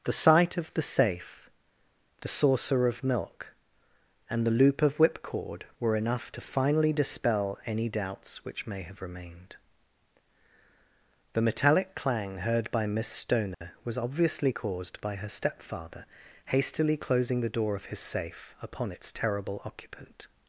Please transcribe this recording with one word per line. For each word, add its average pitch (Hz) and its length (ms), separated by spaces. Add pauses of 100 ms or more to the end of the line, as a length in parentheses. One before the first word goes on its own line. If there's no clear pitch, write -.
The 135 100
sight 175 440
of 160 160
the - 80
safe, - 680 (680)
the - 60
saucer 131 600
of 120 160
milk, 123 500 (760)
and 117 160
the 113 100
loop 139 240
of 143 160
whipcord 98 680 (140)
were 110 160
enough 113 360
to - 100
finally 151 500
dispel 110 760
any 113 200
doubts 104 560
which - 220
may 98 160
have 92 220
remained. 90 540 (1800)
The 113 100
metallic 147 500
clang 101 460
heard 113 320
by 110 160
Miss 107 220
Stoner 101 640 (120)
was 120 140
obviously 139 520
caused 92 520
by 104 160
her 101 120
stepfather - 760 (400)
hastily 151 500
closing 123 460
the 113 80
door 107 260
of - 120
his 104 120
safe - 640
upon 113 320
its - 180
terrible 101 540
occupant. - 640 (180)